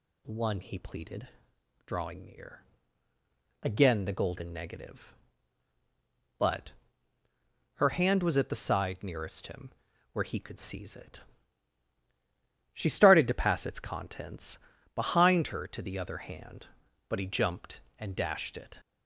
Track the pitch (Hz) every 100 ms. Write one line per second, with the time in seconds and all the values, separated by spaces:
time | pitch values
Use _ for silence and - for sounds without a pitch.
0 | _ _ - 110 113 101 - - - 87
1 | 80 107 - - _ _ _ _ - 90
2 | 85 87 95 98 - - _ _ _ _
3 | _ _ _ _ _ _ 131 107 139 110
4 | 95 95 95 85 85 85 85 - - -
5 | - - _ _ _ _ _ _ _ _
6 | _ _ _ _ 98 - - - _ _
7 | _ _ _ _ _ _ _ - 139 -
8 | 185 196 175 139 131 - - 104 95 95
9 | 98 80 80 - - - 131 _ _ _
10 | _ 110 - 107 - - - - 101 -
11 | - - - _ _ _ _ _ _ _
12 | _ _ _ _ _ _ _ - 160 -
13 | 196 175 117 - 104 90 - - - 82
14 | 85 - 85 - - - - _ _ -
15 | - 170 180 180 151 82 82 - 95 92
16 | 90 82 - 82 - - - - _ _
17 | _ 98 95 - 101 87 - - - _
18 | 107 90 82 80 - - - - _ _